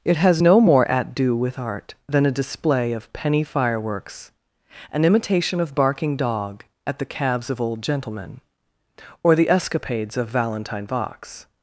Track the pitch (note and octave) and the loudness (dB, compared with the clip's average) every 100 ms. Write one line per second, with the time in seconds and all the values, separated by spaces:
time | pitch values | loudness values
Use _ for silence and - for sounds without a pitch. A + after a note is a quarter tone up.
0 | - D#3+ F#3 E3 E3+ G#3 G#3+ C3+ B2 B2+ | 0 2 4 4 6 6 6 6 4 0
1 | A#2 B2 B2+ A#2 B2+ C3 A#2+ G2+ - - | -2 -2 0 0 -2 -4 -8 -8 -10 -20
2 | - C#3+ C#3+ C3 C3+ - D#3+ C3 A#2+ A2+ | -2 2 2 0 -4 -2 0 0 0 -4
3 | - - D3+ D3+ D3+ C#3+ B2 A2+ A2 G2 | -8 -6 0 0 0 0 0 0 -4 -6
4 | - - - _ _ _ _ - - D3+ | -8 -18 -20 _ _ _ _ -20 -6 0
5 | E3 G#3+ - F#3 - F3 E3 C#3 C3+ C3+ | 4 4 2 0 0 -2 -2 2 2 2
6 | D3+ C3+ B2+ A2 G2+ G2+ - _ - C#3+ | -4 -2 -2 -2 -4 -8 -20 _ -8 -6
7 | C3+ - C#3 B2 A#2+ A#2+ A#2 A2+ A2 C#3+ | -8 -4 -2 -2 -4 -4 -4 -4 -4 -4
8 | C3 G#2+ F#2 A#2+ _ _ _ _ _ - | -4 -10 -10 -16 _ _ _ _ _ -20
9 | - - E3+ D#3+ E3 F3+ - D#3+ - A#2 | -20 0 4 4 4 2 0 -6 -4 -4
10 | G#2+ B2+ A2+ B2 A#2 G#2+ G#2+ G#2 G#2 B2+ | -4 -4 -2 -2 -2 -4 -6 -8 -6 -4
11 | G#2+ - - - - _ | -6 -10 -18 -20 -20 _